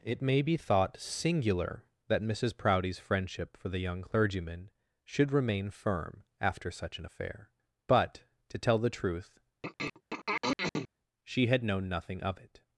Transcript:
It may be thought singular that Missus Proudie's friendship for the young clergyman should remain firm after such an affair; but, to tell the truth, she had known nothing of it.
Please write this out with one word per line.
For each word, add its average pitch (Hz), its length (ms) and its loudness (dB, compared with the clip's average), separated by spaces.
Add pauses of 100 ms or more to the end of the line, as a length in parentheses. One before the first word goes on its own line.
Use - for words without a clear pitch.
It 117 180 -4
may 135 200 4
be 156 160 2
thought 95 400 4
singular 104 840 0 (240)
that 98 160 2
Missus 110 300 0
Proudie's 92 440 2
friendship 95 580 -2
for - 140 -8
the 92 100 -2
young 90 220 -4
clergyman 92 720 -2 (340)
should 143 260 2
remain 107 380 0
firm - 540 -4 (160)
after 92 320 -2
such - 260 -10
an 87 80 -12
affair; - 480 -10 (340)
but, 110 380 2 (240)
to - 100 -12
tell 113 220 2
the 117 100 0
truth, - 520 -6 (1800)
she - 240 0
had 120 160 2
known 98 260 -2
nothing 92 360 -6
of 92 140 -2
it. - 240 -20 (160)